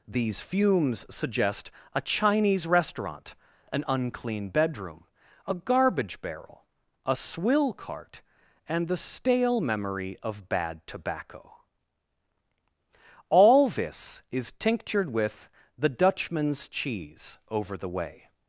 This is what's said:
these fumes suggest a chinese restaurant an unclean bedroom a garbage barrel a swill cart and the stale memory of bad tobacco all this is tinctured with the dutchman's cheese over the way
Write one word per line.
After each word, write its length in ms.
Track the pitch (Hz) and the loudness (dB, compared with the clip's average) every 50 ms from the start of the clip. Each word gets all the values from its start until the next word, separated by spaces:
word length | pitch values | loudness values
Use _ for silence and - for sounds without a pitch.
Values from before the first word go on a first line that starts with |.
| _ | _
these 340 | - 98 123 117 110 101 - | -4 -4 -2 -2 -2 -4 -6
fumes 640 | - - - 196 208 202 190 180 156 131 117 - - - | -8 -4 0 2 4 4 4 4 2 0 -2 -4 -8 -12
suggest 600 | - - - 131 104 120 107 101 104 - - - - - - - _ | -8 -6 -6 -4 0 0 0 0 0 -4 -12 -18 -20 -20 -20 -6 _
a 80 | 139 | -4
chinese 640 | - - - - 214 208 202 214 214 208 196 185 160 | -4 -2 -2 2 2 2 4 4 2 2 2 0 2
restaurant 720 | 170 175 175 160 - - - 104 87 76 76 _ - - _ _ _ _ _ _ _ | 4 4 4 4 2 -6 -6 -6 -6 -8 -10 _ -20 -20 _ _ _ _ _ _ _
an 120 | - 143 147 | -4 -4 0
unclean 640 | - 135 131 127 123 120 - - 117 110 104 101 95 | 0 0 0 0 -2 -4 -6 -6 -4 -4 -4 -4 0
bedroom 560 | 92 151 160 165 151 113 98 85 80 - - _ _ _ _ _ _ _ _ | 2 2 2 2 0 -6 -10 -10 -12 -14 -20 _ _ _ _ _ _ _ _
a 80 | - 190 | -6 -6
garbage 680 | 175 _ - 247 262 262 262 190 147 113 92 - - | -6 _ 0 2 4 4 4 2 0 -4 -4 -8 -8
barrel 440 | - 87 78 80 - - - - _ _ _ _ _ _ _ _ _ | -8 -8 -8 -8 -12 -18 -20 -20 _ _ _ _ _ _ _ _ _
a 100 | 131 131 | -2 -2
swill 600 | - - - - 165 175 226 269 302 294 262 - | -2 -4 -8 -6 -2 0 2 2 2 2 0 -4
cart 480 | - - - 78 78 85 _ - - _ _ _ _ _ _ _ _ _ | -6 -10 -10 -10 -10 -12 _ -20 -20 _ _ _ _ _ _ _ _ _
and 200 | - 156 170 170 | -4 -2 -2 0
the 100 | 160 180 | -2 -4
stale 640 | 170 - - - - _ 262 247 254 247 247 247 233 | -6 -6 -12 -14 -2 _ 2 2 4 2 2 2 0
memory 560 | 170 120 107 104 101 98 98 95 95 95 98 - - | 0 0 0 0 0 -2 -4 -4 -4 -6 -8 -6 -6
of 260 | 110 104 104 92 _ | -6 -6 -6 -4 _
bad 380 | 104 90 85 82 82 80 _ | -2 0 0 -2 -6 -10 _
tobacco 720 | - - 92 80 92 82 80 - - - - - - - _ _ _ _ _ _ _ _ _ _ _ _ _ _ _ _ _ _ _ _ _ _ _ _ _ _ _ _ _ - - - - _ _ | -14 -16 -8 -6 -6 -6 -6 -10 -16 -18 -20 -20 -20 -20 _ _ _ _ _ _ _ _ _ _ _ _ _ _ _ _ _ _ _ _ _ _ _ _ _ _ _ _ _ -20 -20 -20 -20 _ _
all 400 | 151 180 196 220 254 277 285 240 | 8 10 10 10 10 8 6 4
this 540 | 143 - 92 78 - - - - - - _ _ | 2 -2 -2 -2 -4 -12 -16 -16 -16 -18 _ _
is 220 | - 131 117 - - _ | -6 -4 -4 -6 -10 _
tinctured 520 | - 220 226 220 - - - 208 190 151 | 0 0 0 0 -4 -4 -2 -2 -2 0
with 380 | 107 113 107 107 - - - _ _ _ _ _ _ | 0 0 0 0 -2 -8 -20 _ _ _ _ _ _
the 120 | - 135 151 | -2 -2 -2
dutchman's 800 | 123 - 180 190 190 - - - 165 160 147 147 143 - - - | 2 4 2 2 2 0 -8 -4 -2 -2 0 0 -2 -4 -8 -12
cheese 680 | - - - 139 117 98 80 73 - - - - - _ _ _ | -10 -8 -6 -4 -6 -6 -8 -10 -14 -14 -14 -14 -14 _ _ _
over 280 | 110 107 101 90 101 | -4 -4 -4 -4 -8
the 120 | 87 - 92 | -6 -6 -6
way 400 | 87 92 85 73 - - - _ _ _ _ | -4 -4 -4 -6 -8 -16 -20 _ _ _ _